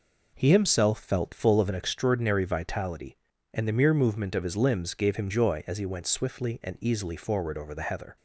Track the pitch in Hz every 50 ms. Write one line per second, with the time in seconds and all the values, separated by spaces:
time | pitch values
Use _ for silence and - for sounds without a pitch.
0 | _ _ _ _ _ _ _ - 131 135 175 208 208 - - - 107 107 110 -
1 | - - 101 92 85 - - - - 117 104 107 101 98 95 90 - - - -
2 | - 127 123 120 120 110 101 98 92 92 92 80 87 - - 110 95 90 82 78
3 | 67 67 _ _ _ _ _ _ _ _ - - 113 110 107 120 135 156 156 151
4 | 131 113 104 110 104 95 90 95 87 90 85 101 120 139 120 92 85 85 - -
5 | 101 101 98 - 101 95 98 117 117 104 80 76 - - 90 107 101 92 95 90
6 | - - - - 127 131 - - 123 120 113 - - 95 87 - - 120 117 101
7 | 98 85 85 82 - - 107 98 85 78 73 76 73 73 76 78 - - - -
8 | - - - _